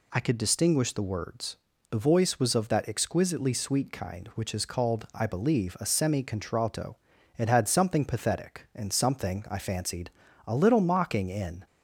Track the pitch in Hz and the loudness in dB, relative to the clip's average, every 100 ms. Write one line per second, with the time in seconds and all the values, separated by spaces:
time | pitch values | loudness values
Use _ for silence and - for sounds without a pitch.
0 | _ 127 - 113 110 - 170 147 120 - | _ -2 0 0 0 2 4 4 2 -2
1 | 95 92 80 - - - _ _ _ 113 | -4 -4 -6 -10 -12 -12 _ _ _ -2
2 | 131 175 180 - 127 117 107 107 - 104 | 4 4 4 0 0 0 2 0 0 -4
3 | - 170 180 147 131 123 - 139 - - | -2 0 0 0 -2 -2 0 -2 -2 -8
4 | - 87 90 - 113 107 - - 120 113 | -10 -10 -10 -6 -4 -4 -4 -2 0 -2
5 | - - 113 90 123 147 90 - 107 - | -6 -4 -2 0 0 2 0 -4 -2 0
6 | 156 143 120 110 - 113 113 - 87 - | 2 0 -2 -6 -2 0 0 -4 -10 -12
7 | _ _ _ - 113 120 107 - 185 160 | _ _ _ -4 4 6 6 2 4 2
8 | 131 113 113 90 - - - - 101 - | 0 0 0 -2 -6 -18 -16 -8 -4 0
9 | 123 143 98 95 101 98 - 90 90 87 | 0 0 -2 -4 -6 -6 -4 -4 -4 -8
10 | 87 _ - - - 117 202 240 170 185 | -10 _ -20 -18 -4 4 4 6 4 0
11 | - 110 92 98 92 85 - _ | 0 -2 -2 -4 -6 -8 -16 _